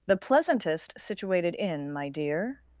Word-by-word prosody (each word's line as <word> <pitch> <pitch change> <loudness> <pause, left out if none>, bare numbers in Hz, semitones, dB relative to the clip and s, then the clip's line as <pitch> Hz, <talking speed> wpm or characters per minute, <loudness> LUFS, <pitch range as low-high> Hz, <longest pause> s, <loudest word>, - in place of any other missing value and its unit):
The 195 0 +5
pleasantest 245 - +2
situated 190 -4 -1
inn 150 -8 -3
my 145 -1 -5
dear! 155 - -3
180 Hz, 130 wpm, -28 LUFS, 150-210 Hz, -, The